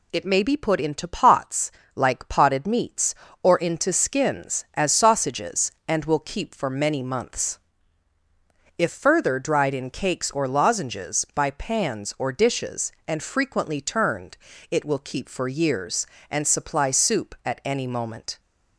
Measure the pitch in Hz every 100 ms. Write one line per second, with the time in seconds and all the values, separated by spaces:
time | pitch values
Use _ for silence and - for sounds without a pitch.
0 | _ 170 180 196 202 294 - 180 147 147
1 | 175 - 247 160 - - - _ _ -
2 | 131 120 - - 143 135 180 233 143 -
3 | - - - - 190 175 175 165 190 170
4 | - 277 240 92 - - - - 147 -
5 | 220 220 151 117 90 - - _ - 160
6 | 151 156 - 220 170 - 135 135 151 147
7 | 127 131 98 - - - _ _ _ _
8 | _ _ _ _ _ _ _ - 170 -
9 | 277 330 156 131 143 147 139 135 127 -
10 | 196 160 - 143 135 139 180 226 131 104
11 | 82 - - - 143 - - 226 165 110
12 | 101 - 131 127 233 - - - - _
13 | - 156 - 262 269 208 147 151 - 226
14 | 190 104 90 - - - - 170 147 139
15 | - 147 - - 127 135 165 110 87 -
16 | - - - 147 151 - - 156 139 127
17 | - - - - 127 120 139 139 127 123
18 | 117 113 - - _ _ _